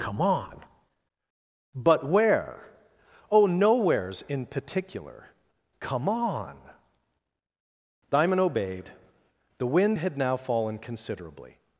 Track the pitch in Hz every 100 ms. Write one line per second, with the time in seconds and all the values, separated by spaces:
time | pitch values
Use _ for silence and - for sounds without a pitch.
0 | - 107 190 160 107 - - _ _ _
1 | _ _ _ _ _ _ _ 131 120 156
2 | 135 190 220 139 71 60 - - _ _
3 | _ - _ 214 202 175 208 247 196 123
4 | 92 95 - 143 120 131 - 185 180 101
5 | 71 57 - _ _ _ _ _ - 131
6 | 151 233 233 131 101 139 - - _ _
7 | _ _ _ _ _ _ _ _ _ _
8 | _ 139 170 185 185 117 95 92 90 -
9 | _ _ _ _ _ _ 123 160 208 208
10 | 175 139 131 127 - 117 110 107 - 117
11 | - 98 82 69 64 _ _